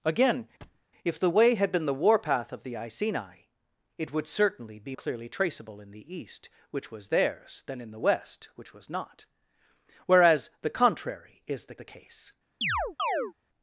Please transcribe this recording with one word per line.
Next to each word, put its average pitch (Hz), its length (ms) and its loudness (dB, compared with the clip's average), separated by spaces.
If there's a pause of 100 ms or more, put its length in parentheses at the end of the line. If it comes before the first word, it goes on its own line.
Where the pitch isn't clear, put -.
Again, 165 440 2 (560)
if 170 160 -2
the 180 120 2
way 226 240 6
had 190 160 0
been 160 160 0
the 139 80 0
warpath 151 580 2
of 117 100 -12
the 123 120 -8
Iceni, 113 720 -6 (480)
it 156 160 -4
would 156 140 0
certainly 123 520 -2
be 131 160 -10
clearly 120 380 -8
traceable 113 500 -4
in 101 120 -16
the 107 240 -14
east, - 340 -10 (220)
which - 200 -6
was 104 180 -12
theirs, 156 560 0
than 131 140 -8
in 113 120 -12
the 110 80 -12
west, - 560 -2
which - 180 -16
was 104 160 -18
not; - 360 -8 (840)
whereas 175 420 8 (140)
the 151 60 0
contrary 151 800 0
is 135 200 -4
the - 120 -18
the - 120 -16
case. - 460 -10 (1300)